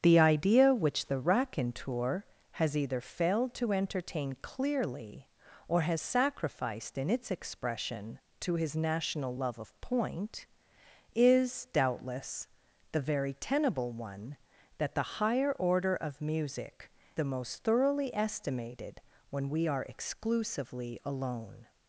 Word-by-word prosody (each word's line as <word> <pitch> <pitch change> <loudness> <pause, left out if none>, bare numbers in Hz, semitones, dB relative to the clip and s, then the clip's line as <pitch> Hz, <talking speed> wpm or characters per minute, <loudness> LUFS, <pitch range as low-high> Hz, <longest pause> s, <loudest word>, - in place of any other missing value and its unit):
The 170 -1 +9
idea 195 - +8
which 150 - +1
the 135 -1 -1
raconteur 135 - 0 0.3
has 155 -2 +1
either 135 -4 0
failed 200 - 0
to 240 -3 0
entertain 180 -8 -2
clearly, 195 - -3 0.4
or 175 +1 +3
has 165 0 0
sacrificed 170 - -1
in 135 +5 -1
its 245 +2 0
expression 115 - -5 0.2
to 175 - -1
his 160 -3 -1
national 160 -5 -1
love 125 -2 -3
of 110 -1 -13
point, 225 -4 -3 0.7
is, 250 +2 +5
doubtless, 130 0 -1 0.4
the 155 - +1
very 140 -1 -1
tenable 240 - 0
one 115 +3 -9 0.4
that - - -2
the - - -1
higher 245 +6 +3
order 185 -3 +2
of 150 -3 -6
music 155 -2 -4 0.2
the 155 - -1
most 130 -3 -5
thoroughly 270 +4 +3
estimated 130 - -4 0.3
when 140 0 -3
we 160 +3 +1
are 140 -4 0
exclusively 140 - -3
alone. 125 -6 -5
155 Hz, 120 wpm, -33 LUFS, 130-215 Hz, 0.7 s, The